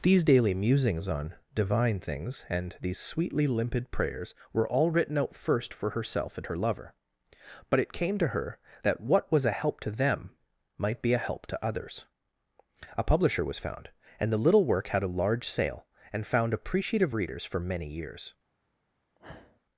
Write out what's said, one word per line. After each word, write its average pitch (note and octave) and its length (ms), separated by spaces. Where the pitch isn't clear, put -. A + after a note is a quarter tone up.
These F#3 200
daily B2 320
musings G2+ 520
on D#2 280
Divine A2 460
things E2+ 480
and F2+ 340
these F2+ 160
sweetly - 480
limpid B2 460
prayers D#2 420
were A2 140
all D3 220
written D#3 280
out C#3 180
first - 380
for - 180
herself - 460
and F2+ 100
her E2+ 80
lover. G#2 400
But C3 120
it - 100
came F#3 280
to E3 100
her D2 280
that G#3 180
what C3+ 300
was C#3 160
a A2 40
help - 300
to G#2+ 100
them A2+ 380
might G#2 240
be A#2 120
a - 100
help - 240
to - 180
others. - 400
A A#2 40
publisher D#3 400
was C#2+ 140
found, - 320
and A2 120
the A2 60
little F3+ 260
work G2+ 260
had G2 120
a F2+ 160
large G#2+ 300
sale D2+ 400
and G#2+ 120
found A#2 280
appreciative F#3+ 640
readers F#2+ 320
for F2+ 140
many F2 280
years. D2+ 460